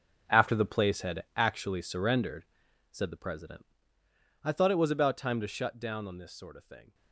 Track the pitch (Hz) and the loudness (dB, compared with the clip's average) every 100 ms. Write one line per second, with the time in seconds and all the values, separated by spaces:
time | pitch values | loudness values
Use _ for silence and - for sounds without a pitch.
0 | _ _ - 113 - 110 104 - 101 98 | _ _ 4 6 6 4 2 4 2 2
1 | 92 85 - - 113 - 98 92 - 90 | -4 -6 -6 0 0 0 -4 -4 -4 -2
2 | 101 127 92 78 _ _ _ _ _ - | 2 2 0 -8 _ _ _ _ _ -6
3 | 92 82 92 78 76 76 - _ _ _ | -6 -4 -8 -8 -10 -16 -18 _ _ _
4 | _ _ _ _ 151 156 190 185 156 147 | _ _ _ _ -6 2 2 4 2 2
5 | 143 131 131 120 104 - 123 117 113 110 | 2 2 -2 -2 -4 -4 -6 -6 -8 -6
6 | 101 90 85 - 90 69 _ 62 55 _ | -8 -10 -14 -14 -16 -16 _ -20 -20 _
7 | _ | _